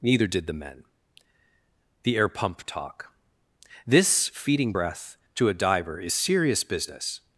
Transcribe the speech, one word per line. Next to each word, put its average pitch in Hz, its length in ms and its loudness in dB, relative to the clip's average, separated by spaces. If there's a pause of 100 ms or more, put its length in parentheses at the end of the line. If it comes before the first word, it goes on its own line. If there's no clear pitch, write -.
Neither 117 260 4
did 90 200 -2
the 80 60 -4
men 69 300 -12 (1200)
the 120 140 0
air 107 100 4
pump - 380 -4
talk. - 460 -12 (720)
This 165 440 4
feeding 143 440 -2
breath 87 460 -6 (180)
to 120 140 4
a 98 40 2
diver 87 460 0
is 87 140 -6
serious 165 540 0
business. - 560 -8 (180)